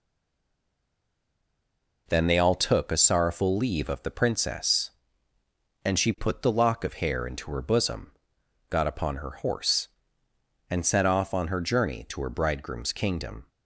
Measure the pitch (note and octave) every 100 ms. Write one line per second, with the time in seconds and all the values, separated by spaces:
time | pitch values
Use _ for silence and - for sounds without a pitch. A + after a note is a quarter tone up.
0 | _ _ _ _ _ _ _ _ _ _
1 | _ _ _ _ _ _ _ _ _ _
2 | _ E2+ E2 F2 F2 F2+ - B2 - E2
3 | - F2+ E2+ - F#2+ G2 B2 D#2+ C#2+ C#2
4 | - - A#2+ A2 - D#2 - - - _
5 | _ _ _ _ _ _ _ _ - F#2
6 | A#2 G#2 A2 - B2+ A2 A#2 A2+ F2+ -
7 | D#2+ B1+ B1 C2 - C#2+ C2+ A#2 - A1+
8 | - _ _ _ _ _ _ E2 D2+ -
9 | D#2 C#2 C#2+ - C3 - - - - _
10 | _ _ _ _ _ _ _ F2+ E2+ G2+
11 | F#2+ F#2+ F#2+ F#2 E2 F#2 E2+ B2 G2 A#1
12 | - - C2 A#1+ D#2+ C#2+ C#2 A#1+ A#1 -
13 | G2+ F2 B1 A1 - _